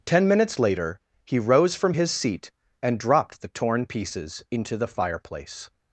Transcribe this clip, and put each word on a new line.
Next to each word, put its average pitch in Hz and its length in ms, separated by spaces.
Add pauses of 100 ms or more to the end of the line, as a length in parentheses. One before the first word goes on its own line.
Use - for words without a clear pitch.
Ten 185 220
minutes 214 320
later 90 400 (260)
he 127 140
rose 135 360
from 185 200
his 170 180
seat - 400 (300)
and 123 180
dropped 131 420
the - 80
torn 120 380
pieces 95 640
into 117 260
the 113 100
fireplace. - 840 (240)